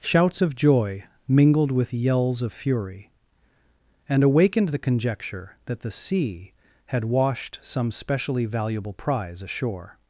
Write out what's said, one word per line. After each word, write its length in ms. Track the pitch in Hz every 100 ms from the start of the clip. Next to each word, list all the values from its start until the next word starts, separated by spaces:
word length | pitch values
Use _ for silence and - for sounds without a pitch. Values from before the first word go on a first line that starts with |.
Shouts 380 | - 165 180 -
of 140 | 175
joy 480 | 131 147 131 104 98 - _ -
mingled 440 | 135 147 151 147
with 220 | 127 123
yells 480 | 120 123 127 127 123
of 100 | 120
fury; 640 | - 135 123 95 92 101 _ _ _ _ _ _ _ _ _ -
and 140 | 135
awakened 460 | 139 143 196 220 190
the 120 | 143
conjecture 800 | - 123 120 104 - 95 87 _ -
that 120 | 123
the 100 | 113
sea 600 | - - 190 127 87 92 _ _ _ _
had 180 | 123 113
washed 540 | 123 135 123 - -
some 300 | - 135 120
specially 520 | - - 135 - 123
valuable 480 | 113 113 110 110 101
prize 500 | - - 127 90 87
ashore. 560 | 95 - 123 95 85 -